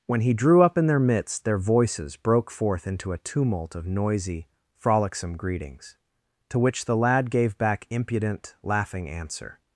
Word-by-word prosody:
When 120 -2 0
he 125 +2 +3
drew 155 +10 +7
up 175 -1 +6
in 165 -2 +4
their 150 -2 +4
midst 120 -5 0
their 110 -2 +1
voices 105 -7 +1
broke 115 +1 +1
forth 100 -5 -3
into 95 -1 -6
a - - -6
tumult 100 - -3
of 85 0 -9
noisy, 95 -3 -3 0.3
frolicsome 100 -5 0
greetings, 80 -7 -8 0.5
to 125 - -1
which 125 0 +1
the 120 -1 0
lad 125 +1 +3
gave 120 -4 +1
back 105 -2 -1
impudent, 115 -3 -4
laughing 100 -4 -3
answer. 80 +1 -10
110 Hz, 165 wpm, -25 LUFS, 95-120 Hz, 0.5 s, drew